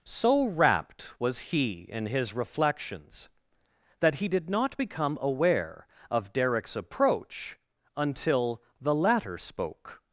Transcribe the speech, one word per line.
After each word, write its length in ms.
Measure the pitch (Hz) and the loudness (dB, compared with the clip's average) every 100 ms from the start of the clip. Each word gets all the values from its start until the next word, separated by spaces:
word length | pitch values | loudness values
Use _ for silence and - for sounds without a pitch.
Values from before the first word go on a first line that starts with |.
So 420 | - - 233 285 | -12 0 4 4
rapt 640 | 254 160 156 90 - - - - | 2 4 4 4 -2 -18 -20 -2
was 320 | 120 123 - | -2 -2 -2
he 340 | 160 123 87 87 | 0 0 -4 -8
in 200 | 113 107 | -6 -2
his 260 | 131 113 | -2 -2
reflections 960 | 113 117 - 151 - - 90 73 - - _ _ _ _ _ _ _ | -4 -4 0 0 0 -8 -10 -12 -16 -16 _ _ _ _ _ _ _
that 160 | 160 | 2
he 120 | 143 196 | 2 -2
did 220 | 180 160 | -2 0
not 300 | 202 262 - | -2 -2 -2
become 420 | 254 - 147 151 | -6 0 -2 0
aware 680 | 139 131 175 131 80 80 - _ - | -2 2 2 2 0 -10 -20 _ -2
of 240 | 117 101 | -2 0
Derek's 440 | - 127 117 - 107 | 0 2 0 -2 -8
approach 840 | 90 - 269 113 - - - - _ _ _ - | -8 2 2 2 -4 -12 -14 -16 _ _ _ -4
until 680 | 147 135 160 131 120 117 _ _ | -2 0 0 2 0 -4 _ _
the 140 | 135 | 0
latter 420 | 147 185 233 98 87 | 2 4 2 0 -10
spoke. 640 | - - 85 - - - _ | -10 -6 -6 -6 -18 -20 _